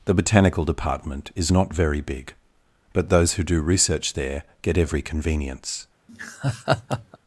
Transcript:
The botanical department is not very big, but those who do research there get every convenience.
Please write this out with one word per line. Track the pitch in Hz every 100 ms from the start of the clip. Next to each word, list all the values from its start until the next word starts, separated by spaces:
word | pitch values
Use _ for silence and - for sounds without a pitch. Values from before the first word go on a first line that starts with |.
The | -
botanical | 92 90 107 95 -
department | 78 80 71 69 76 69 -
is | - 82
not | 92 95
very | 80 80 73
big, | 71 67 65 - _ _ _ _ _
but | 92 82
those | 90 85
who | -
do | 82 85
research | 76 95 - 76 -
there | - 67 71 - _
get | - 90
every | 76 76
convenience. | - 78 82 76 69 65 - - - _ _ - - - 135 - - - - 131 - -